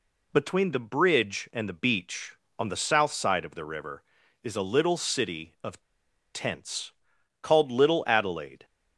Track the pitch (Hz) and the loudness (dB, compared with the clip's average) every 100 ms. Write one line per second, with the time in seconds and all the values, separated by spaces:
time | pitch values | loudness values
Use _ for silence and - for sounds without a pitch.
0 | _ _ _ 151 - 185 190 131 113 135 | _ _ _ 0 0 -2 0 -2 -4 2
1 | 185 143 104 - - 120 104 85 127 104 | 4 4 2 -6 -8 -6 -6 -2 -2 -2
2 | - - - - _ - 110 90 - 151 | -4 -12 -12 -18 _ -6 -6 -4 2 2
3 | 147 - 104 92 80 - 78 78 73 71 | 2 0 0 -2 -2 -12 -10 -10 -10 -14
4 | _ _ _ _ 120 101 95 127 170 170 | _ _ _ _ -8 -4 0 2 2 0
5 | - - 107 82 80 _ 113 - _ _ | -2 -2 -2 -4 -12 _ -14 -14 _ _
6 | _ _ _ - - 73 - - - _ | _ _ _ -8 -6 -6 -10 -10 -10 _
7 | _ _ _ _ - 160 143 120 147 165 | _ _ _ _ 4 4 4 4 4 4
8 | - 110 101 82 69 67 - _ _ | 4 2 2 -4 -8 -16 -20 _ _